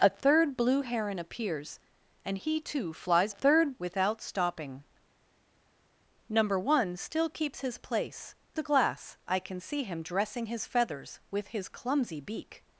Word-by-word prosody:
A 200 - +11
third 280 - +4
blue 255 +3 +4
heron 220 -7 -2
appears, 170 -4 -5 0.5
and 195 0 -2
he 310 +7 0
too 275 - -3
flies 180 +5 +2
third 280 +6 +4
without 190 +5 0
stopping. 160 -8 -3 1.5
Number 210 -3 +3
One 205 -5 +3
still 325 - -1
keeps 305 -2 -4
his 255 -3 -3
place; - - -4 0.2
the 310 -1 -4
glass 280 -4 +2
I 185 +1 +3
can 185 0 -8
see 285 +8 -3
him 170 -5 -5
dressing 210 +7 -1
his 230 0 -3
feathers 235 - -1
with 205 0 -2
his 210 -5 -5
clumsy 250 - -1
beak. 210 +10 -9
215 Hz, 145 wpm, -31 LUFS, 180-270 Hz, 1.5 s, A